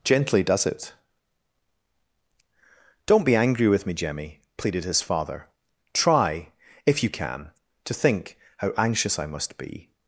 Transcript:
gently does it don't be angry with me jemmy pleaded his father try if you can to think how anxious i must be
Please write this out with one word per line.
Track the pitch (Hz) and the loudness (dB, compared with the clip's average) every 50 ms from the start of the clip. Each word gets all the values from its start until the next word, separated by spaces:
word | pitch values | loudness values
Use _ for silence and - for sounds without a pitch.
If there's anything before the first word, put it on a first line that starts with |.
| _ | _
gently | - 131 135 143 - - 98 87 | 2 2 2 2 2 2 2 2
does | 95 92 95 - | 2 0 2 0
it | 80 - - - - - _ _ _ _ _ _ _ _ _ _ _ _ _ _ _ _ _ _ _ _ _ _ _ _ _ _ _ _ _ _ _ _ _ _ _ _ _ _ _ _ _ _ | -2 -4 -6 -12 -18 -18 _ _ _ _ _ _ _ _ _ _ _ _ _ _ _ _ _ _ _ _ _ _ _ _ _ _ _ _ _ _ _ _ _ _ _ _ _ _ _ _ _ _
don't | - 214 220 165 | 4 4 4 6
be | 120 120 | 4 4
angry | 110 117 127 127 113 117 | 4 4 2 2 2 4
with | 104 101 98 - | 4 4 2 0
me | 95 87 | -4 -4
jemmy | - 85 78 73 71 73 78 - _ _ _ _ | -4 -4 -4 -6 -8 -10 -12 -14 _ _ _ _
pleaded | - - 110 85 92 82 | -6 -4 -4 -4 -2 -4
his | 92 85 - | -2 -2 -4
father | - - 90 80 78 80 69 69 - _ _ _ _ _ _ _ _ _ _ | -2 0 -2 -2 -2 -4 -8 -12 -14 _ _ _ _ _ _ _ _ _ _
try | - - 175 160 143 107 82 78 82 85 - _ _ _ _ - _ _ | 0 2 4 4 4 2 0 -2 -6 -10 -14 _ _ _ _ -20 _ _
if | 143 143 143 - | 0 2 2 -2
you | 107 | -4
can | - - 85 64 62 69 76 78 _ _ _ _ _ _ _ | -4 -4 -8 -8 -8 -10 -12 -16 _ _ _ _ _ _ _
to | - 113 | -8 -4
think | - - 147 107 92 85 - - _ _ _ _ | 2 2 2 2 0 -4 -12 -20 _ _ _ _
how | - - 101 - | -6 -4 -2 0
anxious | - 110 113 113 - - 101 - - | 0 0 0 0 -2 -2 -2 -4 -4
i | 76 | -6
must | 76 76 73 - - - | -8 -8 -8 -10 -10 -10
be | - 65 - - - - _ _ _ _ | -14 -14 -12 -14 -16 -18 _ _ _ _